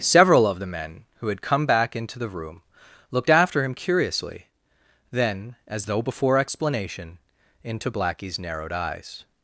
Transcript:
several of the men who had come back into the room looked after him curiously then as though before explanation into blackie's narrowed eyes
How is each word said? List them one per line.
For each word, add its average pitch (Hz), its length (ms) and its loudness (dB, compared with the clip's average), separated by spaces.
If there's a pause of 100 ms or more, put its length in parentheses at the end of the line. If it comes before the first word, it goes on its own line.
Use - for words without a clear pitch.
several 165 460 8
of 95 100 -2
the 95 80 -6
men 82 400 -10 (120)
who 117 100 -6
had 101 160 -4
come 147 240 0
back 117 280 2
into 113 240 -8
the 117 120 -4
room 82 320 -10 (480)
looked 127 180 0
after 156 380 6
him 131 80 -4
curiously 92 720 -4 (680)
then 117 440 -4 (120)
as 107 160 -6
though 104 160 0
before 131 380 0
explanation 104 800 -4 (440)
into 113 300 -6
blackie's 92 460 -4
narrowed 80 340 -8
eyes 82 540 -8 (180)